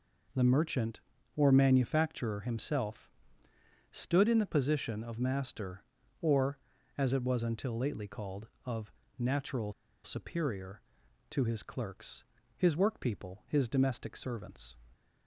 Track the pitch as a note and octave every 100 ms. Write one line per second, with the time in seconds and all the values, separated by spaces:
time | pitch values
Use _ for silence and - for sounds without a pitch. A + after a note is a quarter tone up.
0 | _ _ _ C3 B2+ C3 D#3+ C3+ A2+ -
1 | _ _ _ - C#3+ C3+ C3+ C3 B2 D#3
2 | D#3 - A#2 G#2 G#2+ A2+ - C#3+ G#2+ -
3 | - _ - - _ _ _ _ _ -
4 | - F3 G#3 A#3 G#3 D3+ C3 D3+ - G#2+
5 | A#2+ A2+ B2+ C3+ C3+ - F#2+ F#2+ _ _
6 | _ _ E3 C#3 C3+ C#3 _ _ _ -
7 | C3+ C3 B2 B2 A#2 A2+ C3 A2+ C3+ A#2
8 | G#2 - G2+ F#2+ G#2+ _ - A2+ A2 _
9 | _ - A#2+ C#3 - B2+ G#2 - _ _
10 | - A#2 - E3+ D3+ G2 F#2 G2 _ _
11 | _ _ _ - A2+ A2+ - - G#2 -
12 | - - _ _ _ _ F3+ D3+ G3+ -
13 | B2 G#2 F#2 F#2+ _ D3 B2 C3 C3+ B2+
14 | - - C3 A#2 F#2+ - - - - _
15 | _ _